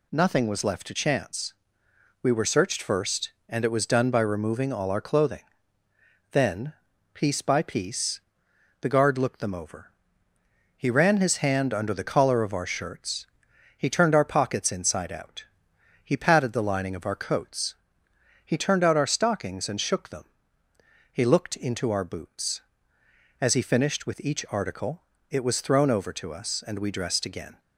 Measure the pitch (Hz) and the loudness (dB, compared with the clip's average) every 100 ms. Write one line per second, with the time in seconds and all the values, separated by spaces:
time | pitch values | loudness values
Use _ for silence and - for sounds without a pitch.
0 | _ 147 180 143 113 104 107 92 - - | _ 2 2 4 0 0 -2 -4 -8 -4
1 | 156 127 104 - - _ _ _ _ _ | 0 -2 -4 -10 -10 _ _ _ _ _
2 | _ _ 131 113 104 147 185 - - 98 | _ _ 0 2 2 2 2 -2 -2 -2
3 | 104 - - _ _ 117 113 113 101 120 | 0 -6 -8 _ _ -2 0 -2 2 2
4 | 127 120 107 104 107 113 135 110 95 101 | 4 2 2 0 -2 -2 -4 -4 -2 -4
5 | - 151 147 98 _ _ _ _ _ _ | 0 2 2 -2 _ _ _ _ _ _
6 | _ _ _ 143 120 87 143 - _ _ | _ _ _ 2 2 0 -10 -12 _ _
7 | _ - 147 139 - 143 165 107 92 - | _ -2 -2 0 0 0 0 -6 -4 -6
8 | - - _ _ _ _ _ _ 135 131 | -6 -6 _ _ _ _ _ _ 0 4
9 | 143 131 131 _ 107 90 80 78 - _ | 4 2 -4 _ -8 -6 -10 -18 -20 _
10 | _ _ _ _ _ _ _ _ 131 123 | _ _ _ _ _ _ _ _ 2 4
11 | 180 208 185 - 143 135 135 104 107 98 | 4 4 2 2 2 2 0 -2 -2 -4
12 | - 147 135 123 107 95 90 - 87 - | 0 4 4 4 0 -4 -4 -6 -8 -10
13 | - - - _ _ _ _ _ 135 - | -10 -10 -12 _ _ _ _ _ -2 4
14 | 170 151 147 147 127 107 - 92 90 98 | 6 6 4 2 2 -2 -4 -2 -2 -2
15 | 85 82 - - - _ _ _ _ _ | -4 -10 -12 -18 -20 _ _ _ _ _
16 | - 139 - 160 131 117 104 95 95 92 | -4 0 4 4 4 -2 0 0 -2 -6
17 | 101 98 - 127 - - - - _ _ | -6 -6 -2 -4 -4 -8 -8 -10 _ _
18 | _ _ _ _ _ 160 - 190 175 151 | _ _ _ _ _ -2 0 4 4 4
19 | 139 - 233 214 95 92 - 104 - 190 | 0 0 0 -2 -6 -8 -6 -6 -2 -4
20 | - 78 - _ _ _ _ _ _ _ | -4 -18 -18 _ _ _ _ _ _ _
21 | _ - 120 170 - - 123 117 123 101 | _ 0 4 4 2 -8 -6 -2 -2 -2
22 | 87 87 - - - - _ _ _ _ | -4 -10 -12 -10 -8 -8 _ _ _ _
23 | _ _ _ _ 127 131 - 123 147 - | _ _ _ _ 0 0 2 2 2 -2
24 | - - 143 147 - 104 92 - 101 160 | -8 -6 -6 -6 -4 -4 -4 -4 -8 -8
25 | _ _ _ 139 123 117 - 139 143 110 | _ _ _ -4 -2 -2 2 4 4 2
26 | 90 - 87 80 - - - 101 104 98 | -2 -10 -10 -10 -8 -8 -6 -4 -4 -4
27 | 87 - 101 92 95 - _ | -4 -4 -4 -10 -14 -20 _